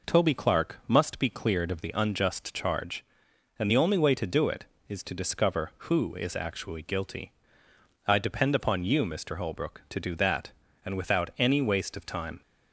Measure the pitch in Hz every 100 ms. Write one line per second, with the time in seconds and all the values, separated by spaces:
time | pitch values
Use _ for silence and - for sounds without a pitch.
0 | - 170 165 135 - 87 80 - - 123
1 | 156 - 123 - 117 90 85 82 90 101
2 | 107 98 95 - - - 92 80 87 -
3 | _ _ _ _ _ _ 104 117 170 196
4 | 151 131 92 143 120 - - _ _ 101
5 | - 92 90 - 101 82 78 _ - 165
6 | 101 92 92 90 85 - - 82 78 95
7 | 98 87 - _ _ _ _ _ _ _
8 | - 101 101 - 135 143 - 95 90 151
9 | 101 76 - 80 85 78 76 - _ 98
10 | 90 82 95 73 - - _ _ 95 98
11 | 90 95 85 - 127 143 123 98 - -
12 | - 87 82 - _ _ _